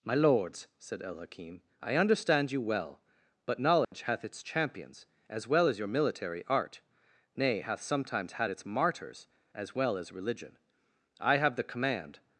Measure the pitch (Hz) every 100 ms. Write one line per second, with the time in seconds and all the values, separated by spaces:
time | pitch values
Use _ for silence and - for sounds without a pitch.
0 | 110 131 156 120 87 - - _ - 101
1 | 92 82 87 - 82 92 _ _ - 139
2 | 208 220 - 147 143 135 107 104 78 71
3 | _ _ _ _ - 120 139 170 123 -
4 | - 113 107 - - 160 151 98 65 -
5 | - _ _ 110 107 156 170 101 101 123
6 | 143 - 92 85 - 131 - - _ _
7 | _ _ _ - 135 104 82 104 - 143
8 | 131 110 90 - 113 95 101 113 170 -
9 | 69 - - _ _ - 101 127 131 98
10 | 87 90 101 117 67 _ _ _ _ _
11 | _ _ 117 139 147 123 - 120 135 110
12 | 76 - _